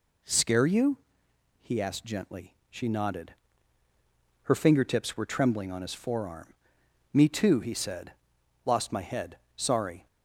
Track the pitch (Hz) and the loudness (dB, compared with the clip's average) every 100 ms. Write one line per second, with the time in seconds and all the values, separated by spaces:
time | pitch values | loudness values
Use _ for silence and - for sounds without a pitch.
0 | _ _ - - - 113 143 208 277 269 | _ _ -4 -2 2 4 4 4 2 0
1 | _ _ _ _ _ _ _ 117 98 - | _ _ _ _ _ _ _ -4 -2 -6
2 | 113 104 92 95 90 _ _ - 120 107 | -8 -8 -8 -14 -16 _ _ -6 -4 -2
3 | 104 90 85 - _ _ _ _ _ _ | -2 -4 -12 -20 _ _ _ _ _ _
4 | _ _ _ _ - 135 160 143 123 117 | _ _ _ _ 0 4 6 4 2 -2
5 | - - 107 - 131 107 95 92 90 - | -4 -8 -6 0 0 0 -6 -8 -10 -10
6 | - 117 98 82 - _ _ _ _ _ | -6 -6 -6 -10 -16 _ _ _ _ _
7 | _ 139 147 - 214 131 117 - - 90 | _ 4 4 4 4 4 0 -6 -6 -8
8 | - _ _ _ _ _ - 117 - 104 | -12 _ _ _ _ _ 0 0 0 -6
9 | 92 120 85 - _ - - 117 98 85 | -4 -8 -8 -14 _ -8 0 0 0 -10
10 | _ _ | _ _